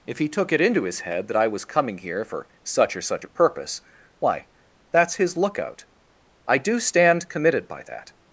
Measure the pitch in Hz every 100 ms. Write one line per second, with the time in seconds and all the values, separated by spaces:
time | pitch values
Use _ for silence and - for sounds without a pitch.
0 | - 120 151 202 180 156 196 196 92 -
1 | 87 87 104 107 113 101 - 156 131 92
2 | 92 90 113 76 - _ - - 110 92
3 | - 87 - - 165 - 67 - _ _
4 | _ _ 135 76 - _ _ _ _ 165
5 | 165 - 180 165 196 196 67 - - _
6 | _ _ _ _ - 135 196 233 - 175
7 | 175 170 175 165 160 131 - 69 - 58
8 | - _ _